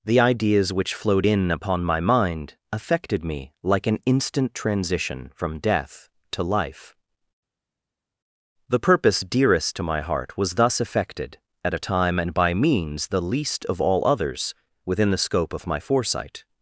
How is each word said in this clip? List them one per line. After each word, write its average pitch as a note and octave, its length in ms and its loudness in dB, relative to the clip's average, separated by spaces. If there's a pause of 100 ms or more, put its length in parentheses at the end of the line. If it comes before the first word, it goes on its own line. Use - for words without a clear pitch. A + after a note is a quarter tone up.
The A2+ 160 4
ideas G#2+ 540 4
which F#2 220 -2
flowed G2 320 2
in G2 260 4
upon F2 320 -2
my E2 160 0
mind, F2 540 0 (180)
affected A2 500 -2
me D2 300 -6 (100)
like G2 240 0
an A2 200 2
instant C3 480 0
transition E2+ 840 -4
from D#2 240 -4
death E2+ 480 -2 (240)
to F#2+ 100 -6
life. F2 540 -4 (1700)
The B2 80 2
purpose C#3+ 440 4
dearest G#2 540 2
to F#2 80 -4
my D#2 180 -2
heart D2 360 -6
was F#2+ 160 -2
thus A#2 260 2
effected, F#2+ 580 -4 (260)
at F2 100 0
a D#2+ 60 -4
time F2+ 400 0
and F2 120 -2
by F2 220 2
means F2+ 540 0
the F#2 140 0
least B2 440 -6
of E2+ 160 -2
all F2+ 240 2
others E2 480 -2 (320)
within G2+ 240 2
the F#2 80 0
scope - 340 -2
of - 140 -8
my D#2 140 -2
foresight. - 640 -4 (180)